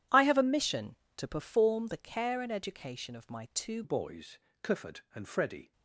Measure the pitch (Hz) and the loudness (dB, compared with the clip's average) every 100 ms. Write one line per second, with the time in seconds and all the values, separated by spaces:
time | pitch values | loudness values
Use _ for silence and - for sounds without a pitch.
0 | _ 262 277 269 262 285 - 123 107 117 | _ 6 8 6 4 2 0 -4 -6 -14
1 | _ - 143 156 - 233 220 220 226 - | _ -10 -6 -6 0 4 4 4 -4 -8
2 | - - 240 247 247 208 190 - 135 123 | -6 -4 -2 -2 -4 -6 -6 -10 -12 -10
3 | - 120 - 117 117 - - 226 220 135 | -10 -12 -12 -12 -6 -6 -4 -8 -2 -2
4 | 80 82 - - _ _ - 104 87 76 | -2 -10 -16 -20 _ _ -2 -2 -2 -14
5 | _ 113 101 - 143 78 - _ | _ -12 -6 -2 -2 -4 -16 _